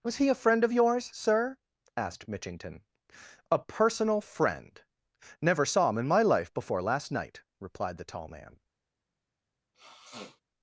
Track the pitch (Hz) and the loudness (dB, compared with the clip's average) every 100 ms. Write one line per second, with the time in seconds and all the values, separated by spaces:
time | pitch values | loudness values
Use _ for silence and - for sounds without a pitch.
0 | 233 - 277 247 226 226 226 240 233 247 | -6 0 2 4 2 4 4 4 4 2
1 | - - - 214 247 269 _ _ _ - | -6 -4 2 2 0 -8 _ _ _ -6
2 | 98 - - 101 95 87 90 78 _ _ | -6 -8 -10 -8 -8 -10 -12 -14 _ _
3 | _ - - - _ 165 - - 220 - | _ -20 -20 -20 _ -2 -2 2 2 2
4 | 220 208 - - 135 73 57 - _ _ | -2 -2 -4 0 0 0 -14 -20 _ _
5 | _ _ - - 156 160 139 196 156 107 | _ _ -20 -2 0 2 2 2 2 0
6 | 131 185 220 110 85 - - 98 95 135 | 2 4 4 2 0 -8 -4 -2 -2 -2
7 | - 131 73 - _ _ 95 - 95 87 | -4 -6 -6 -14 _ _ -16 -8 -8 -6
8 | 85 87 80 78 - - _ _ _ _ | -12 -12 -12 -16 -20 -20 _ _ _ _
9 | _ _ _ _ _ _ _ _ - - | _ _ _ _ _ _ _ _ -20 -20
10 | - 254 98 _ _ _ | -18 -16 -16 _ _ _